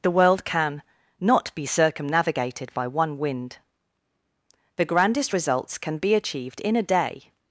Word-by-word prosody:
The 180 - +2
world 185 +1 +5
can 155 -4 -1 0.4
not 230 +8 +3
be 155 - -7
circumnavigated 150 -4 0
by 125 0 -3
one 155 +2 -1
wind. 130 -4 -5 1.2
The 175 - +2
grandest 195 - +2
results 140 -9 -1
can 155 0 -5
be 200 +5 +2
achieved 135 -11 -3
in 215 +3 0
a 230 - +2
day. 185 -3 -1
160 Hz, 145 wpm, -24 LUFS, 140-185 Hz, 1.2 s, world